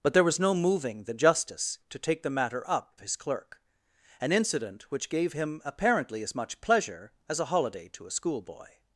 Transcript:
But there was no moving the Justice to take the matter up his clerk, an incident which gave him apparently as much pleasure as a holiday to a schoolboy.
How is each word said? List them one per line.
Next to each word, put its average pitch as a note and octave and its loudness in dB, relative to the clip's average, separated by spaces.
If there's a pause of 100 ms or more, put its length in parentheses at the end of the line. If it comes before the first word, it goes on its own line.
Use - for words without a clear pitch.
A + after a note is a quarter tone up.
But C#3+ 2
there F3+ 8
was E3+ 2
no F#3+ 4
moving D#3+ 0
the A#2 -6
Justice C#3+ 2 (120)
to - -12
take D#3+ -2
the C#3+ -2
matter B2+ -2
up D#3 -4
his G#2+ -6
clerk, - -6 (580)
an C3+ 0
incident D3 -2
which C3+ -6
gave E3 -2
him D#3 -6
apparently D3 0
as - -8
much A#2 -6
pleasure G#2+ 0 (160)
as D#3 -4
a D#3+ -2
holiday A#2 0
to - -18
a F#2 -14
schoolboy. A2 -6 (300)